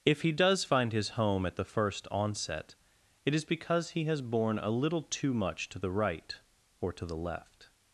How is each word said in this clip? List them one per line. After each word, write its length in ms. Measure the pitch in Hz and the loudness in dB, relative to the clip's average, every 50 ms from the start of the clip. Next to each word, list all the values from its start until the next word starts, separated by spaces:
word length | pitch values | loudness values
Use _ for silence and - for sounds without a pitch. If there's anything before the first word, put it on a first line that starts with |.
| _ | _
If 180 | 151 151 - - | 2 2 4 2
he 80 | 165 | -2
does 320 | 156 156 185 190 196 185 - | 2 4 4 4 4 2 2
find 280 | - 143 131 123 113 | 2 2 2 4 2
his 180 | 110 110 104 - | 0 0 -2 -2
home 360 | - 120 110 104 98 95 92 | 0 0 2 2 2 2 0
at 120 | 87 - | 0 -2
the 80 | - 95 | -4 -6
first 420 | - - 113 107 101 - - - - | -2 0 0 0 0 -2 -4 -10 -4
onset, 680 | 107 101 104 104 101 - - - 80 78 - - - _ _ _ _ _ _ _ _ _ _ | -2 -2 -2 -2 -2 -4 -6 -6 -6 -8 -8 -12 -20 _ _ _ _ _ _ _ _ _ _
it 120 | - 143 | 0 0
is 100 | 160 156 | 0 0
because 460 | - 170 160 - - 170 170 165 - | -2 -6 -6 -2 0 0 0 0 -2
he 140 | - 170 156 | -4 -2 0
has 160 | 151 151 143 | 0 0 -2
borne 360 | 127 117 117 113 110 110 107 | -2 0 2 2 2 2 2
a 140 | 104 - 104 | 0 0 0
little 320 | 113 120 139 156 175 165 139 | 0 0 0 0 0 -2 -2
too 300 | _ - - - 139 123 | _ -6 -2 0 0 2
much 360 | 113 98 85 80 - - - | 2 0 0 -2 -4 -10 -10
to 100 | - 92 | -6 -4
the 120 | 101 92 | -4 -2
right 480 | 90 104 107 98 85 80 - - - - _ _ _ _ _ _ _ _ | 0 2 0 0 0 -4 -10 -16 -18 -18 _ _ _ _ _ _ _ _
or 140 | - 90 85 | -4 -4 -4
to 120 | - - | -4 -8
the 120 | 82 82 | -6 -6
left. 520 | 80 85 85 80 80 - - _ _ - - _ _ _ _ | -4 -4 -4 -6 -8 -10 -14 _ _ -20 -20 _ _ _ _